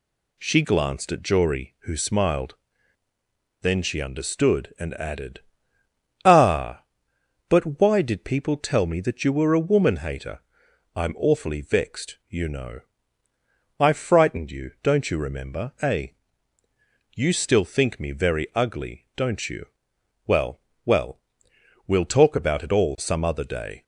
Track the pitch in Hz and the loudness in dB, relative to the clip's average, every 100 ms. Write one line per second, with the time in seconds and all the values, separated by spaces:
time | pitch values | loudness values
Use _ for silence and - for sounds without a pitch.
0 | _ _ _ _ - 156 151 90 71 69 | _ _ _ _ 0 0 2 0 0 -6
1 | - 82 - 98 85 67 65 _ - 78 | -8 -8 0 2 2 -2 -8 _ -8 -6
2 | - 104 92 73 65 - _ _ _ _ | -2 0 0 -2 -8 -14 _ _ _ _
3 | _ _ _ _ _ _ 92 95 87 78 | _ _ _ _ _ _ -2 -2 -4 -6
4 | 69 65 - - 139 78 - - 82 - | -8 -8 -10 0 2 2 -4 -10 -10 -8
5 | 78 73 65 65 _ _ _ _ _ _ | -8 -8 -12 -16 _ _ _ _ _ _
6 | _ _ 190 170 113 76 62 64 _ _ | _ _ 6 8 8 2 -4 -12 _ _
7 | _ _ _ _ _ 170 170 143 202 214 | _ _ _ _ _ 2 2 2 2 2
8 | 131 101 - 113 - - - 120 85 82 | 0 -4 -2 -4 -2 -6 -2 0 0 -2
9 | 92 - 143 139 156 160 165 208 170 85 | -4 -2 -2 0 2 0 2 4 4 2
10 | 80 67 - 53 _ _ _ _ _ - | -4 -8 -10 -14 _ _ _ _ _ -4
11 | 85 - 147 151 80 76 73 101 - - | -4 0 2 2 0 -6 0 0 0 -10
12 | - - _ 85 82 69 62 62 _ _ | -16 -18 _ -6 -4 -6 -10 -14 _ _
13 | _ _ _ _ _ _ _ _ 147 151 | _ _ _ _ _ _ _ _ 0 0
14 | - 175 160 87 76 67 65 _ 139 143 | 4 6 6 0 -8 -10 -12 _ 0 0
15 | - 82 69 69 65 73 123 _ 147 95 | 0 -4 -4 -6 -8 -8 -8 _ -2 -2
16 | 64 _ _ _ _ _ _ _ _ _ | -4 _ _ _ _ _ _ _ _ _
17 | _ - 147 175 - 117 87 - 131 - | _ -4 -2 -2 2 2 2 0 0 -2
18 | 71 71 90 78 76 113 123 76 64 60 | -8 -2 0 0 -2 -2 -2 -4 -10 -12
19 | _ - 131 104 - 53 - _ _ _ | _ -6 -4 -4 -8 -10 -14 _ _ _
20 | _ _ - 87 62 64 _ _ - 98 | _ _ 0 0 0 -10 _ _ 0 0
21 | 62 - _ _ _ _ _ _ - 95 | 0 -16 _ _ _ _ _ _ 0 0
22 | 85 127 151 - 76 73 73 101 82 65 | 2 4 4 4 -2 -2 0 2 2 -2
23 | - 85 82 76 67 62 53 52 | -4 -2 0 -2 -6 -8 -10 -12